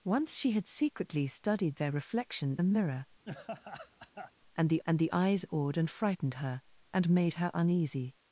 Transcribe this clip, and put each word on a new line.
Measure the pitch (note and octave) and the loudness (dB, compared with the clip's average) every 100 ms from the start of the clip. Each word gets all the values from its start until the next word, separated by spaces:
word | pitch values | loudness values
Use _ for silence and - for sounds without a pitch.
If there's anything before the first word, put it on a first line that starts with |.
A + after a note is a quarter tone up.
Once | F#3 A#3 D#4 | 0 0 0
she | - C4+ | 0 2
had | G#3+ | 2
secretly | - - D4+ - - D3 C#3 | 0 0 0 -2 -4 -2 0
studied | - G#3+ G#3 E3+ | 0 0 0 0
their | C#3+ D3 | 0 -2
reflection | C#3+ - A3+ - - C#3+ C3+ | -2 -2 -4 -2 -2 -2 2
a | |
mirror, | F#3 G#3+ F3 C3 C3+ - A3 D3+ - A3 G#3+ D#3+ - _ - - - _ - | 2 4 2 -2 -8 -16 -14 -12 -12 -12 -14 -16 -18 _ -20 -16 -16 _ -10
and | - D#3+ | 0 2
the | D#3+ | 2
and | - D#3+ | 0 0
the | D#3+ | 2
eyes | F3 F#3+ G3 - | 2 2 2 0
awed | D#3 C#3+ D#3+ | -2 0 0
and | E3 | -2
frightened | - G#3+ F#3+ C3+ | 0 -2 0 -2
her, | C3 C#3 B2+ - - _ | -4 -6 -8 -12 -20 _
and | F#3+ E3+ | 0 4
made | F3+ F3 | 4 4
her | E3 F3 | 0 -2
uneasy. | E3+ E3+ F3+ D#3 C3+ B2+ _ _ | 2 2 2 0 -2 -6 _ _